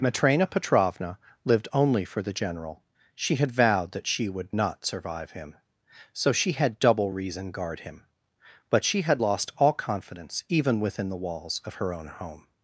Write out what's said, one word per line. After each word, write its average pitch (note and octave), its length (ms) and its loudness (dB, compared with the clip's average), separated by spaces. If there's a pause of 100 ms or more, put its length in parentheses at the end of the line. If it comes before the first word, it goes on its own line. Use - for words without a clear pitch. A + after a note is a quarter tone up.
Matrena C#3+ 460 2
Petrovna F#2 720 0 (260)
lived A#2 280 4
only C#3 320 4
for - 180 -6
the G2 100 -6
general. E2+ 480 -6 (320)
She - 220 -2
had C3+ 160 0
vowed G#2+ 400 4
that - 160 -6
she A#2 200 -2
would F#2 280 -6
not G#2 320 -2
survive E2 480 -8
him. D2+ 240 -14 (560)
So - 180 2
she D#3+ 220 0
had C3 260 0
double G#2+ 320 4
reason F#2+ 420 -6
guard E2+ 280 -6
him. - 260 -16 (640)
But A2 160 4
she G3+ 160 0
had D3+ 220 2
lost G2+ 360 0
all C#3+ 160 6
confidence F#2 760 -8
even C3+ 320 2
within G2+ 300 -2
the F#2+ 60 -6
walls E2 480 -6
of - 100 -10
her F#2 180 -4
own D#2+ 160 -10
home. D#2+ 400 -14 (160)